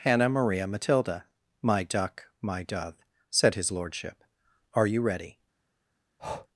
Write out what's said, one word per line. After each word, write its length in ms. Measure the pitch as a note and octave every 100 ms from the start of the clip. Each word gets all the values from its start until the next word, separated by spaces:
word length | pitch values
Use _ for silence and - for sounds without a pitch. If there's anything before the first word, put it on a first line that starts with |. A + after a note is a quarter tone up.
"Hannah 260 | C3+ A#2+ B2
Maria 360 | C3+ A#2+ F#2
Matilda, 600 | F#2+ G#2 - C3+ A2+ F2 - _ _ _
my 220 | A#2 G2+
duck 400 | F2+ G#2+ F#2+ - - _
my 220 | G#2 F#2
dove," 320 | F2 G2 E2+ - _ _ _
said 240 | - A#2+
his 180 | G#2 -
Lordship, 520 | F2+ E2+ - - - _ _ _ _ _
"are 140 | - G#2+
you 120 | A2+
ready?" 420 | A#2 F2+ E2+ _ _ _ _ _ _ _ _ _ - - -